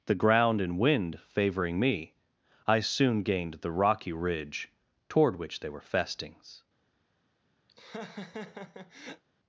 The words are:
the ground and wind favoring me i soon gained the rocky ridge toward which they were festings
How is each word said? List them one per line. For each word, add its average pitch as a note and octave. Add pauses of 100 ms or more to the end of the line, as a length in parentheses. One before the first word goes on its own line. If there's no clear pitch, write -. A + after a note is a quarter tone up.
the G#2
ground A2
and F2+
wind G#2
favoring F2+
me G#2 (500)
i A2
soon A2+
gained F2+
the E2+
rocky G2
ridge D#2+ (380)
toward C#3
which E2
they D#2+
were D2
festings - (2750)